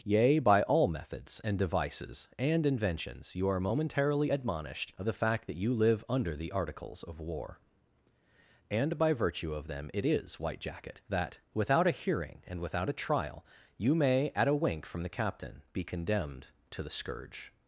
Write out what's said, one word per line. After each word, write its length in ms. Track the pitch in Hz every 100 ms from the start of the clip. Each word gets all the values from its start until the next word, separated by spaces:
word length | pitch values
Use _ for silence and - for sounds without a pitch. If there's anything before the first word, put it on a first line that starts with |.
Yea, 360 | 101 104 123 156
by 240 | 117 101
all 240 | - 151 120
methods, 520 | 76 - 65 65 -
and 180 | 107 98
devices, 680 | 92 90 73 - - - - -
and 260 | 135 165
inventions, 720 | 147 127 101 82 - 65 -
you 120 | 90 95
are 120 | 95
momentarily 720 | 95 123 156 - 143 147 147
admonished 640 | 135 123 80 71 - - -
of 80 |
the 80 | 101
fact 360 | 104 110 113 -
that 80 | 80
you 180 | 107
live 300 | 117 110 110 -
under 280 | 127 87 73
the 160 | 82
Articles 500 | 98 78 - 53 -
of 160 | - 78
War. 400 | 80 78 55 - _ _ _ _ _ _ _ _ _ _ _
And 260 | 104 147 151
by 160 | 160
virtue 400 | 131 95 - 80
of 140 | 76 73
them 240 | 71 76
it 120 | 101
is, 340 | 131 135 - -
White 220 | 80 -
Jacket, 400 | - - - - -
that, 320 | 90 82 - _
without 360 | 107 104 139 180
a 80 | -
hearing 460 | - 123 76 - -
and 140 | 90
without 280 | 85 90 95
a 80 | -
trial, 480 | - 143 73 - _ - _ -
you 160 | 113
may, 380 | 165 139 131 143 101
at 100 | 123
a 80 |
wink 320 | 147 123 80 -
from 160 | 87
the 60 | 85
Captain, 540 | - 107 - 58 58 -
be 100 | -
condemned 640 | 87 87 85 104 76 65 - _ _
to 100 | -
the 100 | 73
scourge. 600 | - - 60 60 - - _